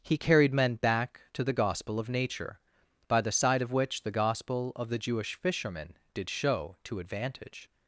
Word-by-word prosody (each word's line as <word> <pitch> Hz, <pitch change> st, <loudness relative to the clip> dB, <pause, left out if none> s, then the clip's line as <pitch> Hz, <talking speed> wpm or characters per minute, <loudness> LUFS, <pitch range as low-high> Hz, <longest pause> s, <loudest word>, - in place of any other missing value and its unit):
He 160 Hz, -, 0 dB
carried 150 Hz, -3 st, +7 dB
men 130 Hz, -3 st, +3 dB
back 115 Hz, +1 st, +1 dB
to 130 Hz, -, -2 dB
the 135 Hz, +1 st, 0 dB
gospel 105 Hz, 0 st, -1 dB
of 115 Hz, +2 st, -5 dB
nature, 125 Hz, 0 st, -3 dB, 0.5 s
by 115 Hz, 0 st, +4 dB
the 110 Hz, -, -3 dB
side 130 Hz, +2 st, +4 dB
of 125 Hz, 0 st, -3 dB
which 130 Hz, 0 st, 0 dB
the 110 Hz, -, -4 dB
gospel 115 Hz, +4 st, -1 dB
of 120 Hz, -1 st, -6 dB
the 120 Hz, -, -1 dB
Jewish 115 Hz, -1 st, -3 dB
fishermen 85 Hz, -, -4 dB, 0.2 s
did -, -, -6 dB
show -, -, -1 dB
to -, -, -7 dB
advantage. 100 Hz, +9 st, -8 dB
120 Hz, 185 wpm, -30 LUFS, 110-130 Hz, 0.5 s, carried